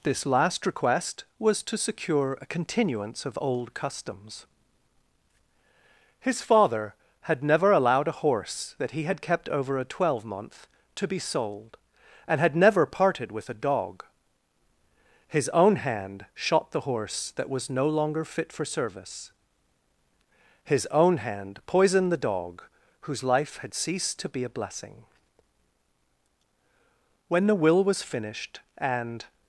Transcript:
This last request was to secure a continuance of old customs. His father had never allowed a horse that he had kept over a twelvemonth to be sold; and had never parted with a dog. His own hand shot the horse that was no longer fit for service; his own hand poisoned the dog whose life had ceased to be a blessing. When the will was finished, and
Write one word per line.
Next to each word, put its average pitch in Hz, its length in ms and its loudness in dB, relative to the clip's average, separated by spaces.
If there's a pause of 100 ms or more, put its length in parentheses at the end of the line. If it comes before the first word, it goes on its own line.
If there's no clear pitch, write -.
This 139 220 -2
last 139 400 0
request - 600 -2 (120)
was 220 260 0
to - 140 -6
secure 139 640 -2
a - 60 -16
continuance 135 760 -4
of 131 140 -6
old 123 340 -4
customs. 107 720 -10 (1700)
His 247 220 -2
father 113 520 4 (300)
had 147 200 -2
never 160 280 6
allowed 135 360 4
a - 120 -6
horse - 580 -2
that 127 140 -4
he 151 120 -4
had 147 180 -4
kept - 280 -2
over 139 280 -2
a 131 80 -4
twelvemonth 113 800 -4 (300)
to 196 120 -4
be 185 120 -4
sold; 110 560 -6 (540)
and 151 100 2
had 156 160 4
never 185 300 6
parted 170 440 0
with 107 200 -10
a 120 40 -8
dog. 104 500 -2 (1200)
His 147 220 0
own 180 260 6
hand 98 580 -4
shot - 380 0
the 139 100 -2
horse 113 540 -6
that 127 140 -6
was 131 200 -6
no 131 160 0
longer 156 380 -2
fit - 300 -8
for 160 100 -6
service; 104 680 -8 (1300)
his 139 280 0
own 165 260 4
hand 101 480 -8
poisoned 185 440 4
the 160 160 -2
dog 90 360 -4 (400)
whose 139 200 -8
life 131 420 0
had 107 100 -12
ceased - 460 -6
to 131 100 -8
be 123 160 -6
a 117 40 -10
blessing. 104 540 -10 (2250)
When 180 200 4
the 214 100 6
will 165 260 6
was 190 180 0
finished, - 600 -8 (160)
and 120 480 -4 (220)